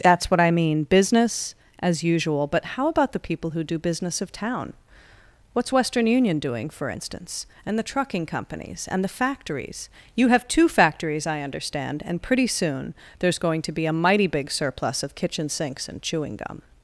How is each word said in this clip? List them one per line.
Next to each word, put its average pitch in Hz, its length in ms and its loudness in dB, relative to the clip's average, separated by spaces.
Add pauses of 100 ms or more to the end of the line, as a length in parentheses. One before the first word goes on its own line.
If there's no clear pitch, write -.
"That's 180 280 6
what 180 80 4
I 170 100 6
mean. 160 360 2
Business 220 680 2 (260)
as 170 240 0
usual. 160 440 0
But - 180 0 (100)
how 269 120 0
about 311 260 2
the 185 60 -2
people 165 320 -6
who 160 120 -4
do 160 140 -4
business 170 440 -2
of 190 100 -6
town? 208 420 -6 (800)
What's 240 200 0
Western 247 340 2
Union 226 340 4
doing, 120 300 -4
for 135 200 -6
instance? - 560 -10 (200)
And 214 120 -2
the 220 60 -2
trucking 220 420 -4
companies? - 640 -8
And 190 140 0
the 190 60 -2
factories? - 800 -6 (260)
You 247 120 6
have 240 200 4
two 330 200 4
factories, 156 580 2
I 156 160 -2
understand, 143 640 -6
and 175 160 -4
pretty 254 240 2
soon 139 480 -2 (240)
there's 180 220 2
going 160 240 0
to 175 80 -6
be 160 140 -2
a 156 60 0
mighty 185 360 4
big 143 240 -2
surplus 135 500 -2
of 139 140 -8
kitchen 160 340 -4
sinks 139 380 -6
and - 140 -12
chewing 147 380 -6
gum." - 220 -10 (220)